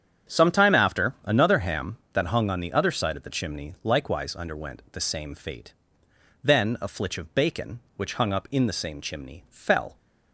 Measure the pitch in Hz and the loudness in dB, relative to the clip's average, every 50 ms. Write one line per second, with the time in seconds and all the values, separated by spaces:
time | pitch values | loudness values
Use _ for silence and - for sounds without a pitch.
0 | _ _ _ _ _ - - - 165 175 170 202 202 208 185 123 104 95 - - | _ _ _ _ _ -4 4 4 4 6 6 4 6 6 6 6 4 4 2 0
1 | 92 117 - _ - 104 107 120 151 185 202 139 90 87 80 73 67 90 113 - | -2 -2 -2 _ -2 2 4 4 6 6 4 2 2 -2 -2 -2 -4 -6 -10 -12
2 | _ _ _ 95 92 85 113 117 110 101 95 90 87 85 - 147 170 180 - - | _ _ _ -2 0 2 0 0 2 2 -2 -2 -4 0 0 0 0 0 -2 -2
3 | - 80 76 69 - 76 - - 95 80 73 73 73 73 92 _ - 110 117 147 | -4 -4 -4 -4 -10 -10 -8 -6 -6 -6 -6 -8 -10 -12 -14 _ 0 0 0 2
4 | 147 - 95 73 71 - - - 85 82 78 76 78 71 60 - - _ - - | 2 -2 -4 -4 -4 -8 -8 -8 -8 -8 -8 -8 -8 -10 -10 -12 -20 _ -8 -6
5 | - - - 80 76 73 69 - - 82 69 57 - - _ _ _ _ _ _ | -6 -4 -4 -6 -8 -10 -12 -10 -10 -10 -10 -10 -14 -20 _ _ _ _ _ _
6 | _ _ _ _ _ _ _ _ - 139 147 127 101 107 117 - - - - - | _ _ _ _ _ _ _ _ 2 4 4 4 4 0 -2 -2 -6 -8 -4 -4
7 | 107 90 - - 82 - _ 135 147 170 - - - 55 113 120 _ _ _ - | -4 -4 -4 -6 -8 -2 _ 0 0 2 -2 -4 -8 -8 -10 -14 _ _ _ -6
8 | 98 - - - 120 101 98 98 - - - 135 127 110 87 - - 82 73 71 | -6 -6 0 0 0 0 0 -2 -2 -2 0 2 2 2 0 -4 -6 -6 -8 -8
9 | - - - 73 67 65 73 87 - _ _ - - - 196 - - - - _ | -8 -8 -8 -8 -10 -12 -14 -16 -18 _ _ -10 0 2 2 2 0 -4 -14 _
10 | _ _ _ _ _ _ | _ _ _ _ _ _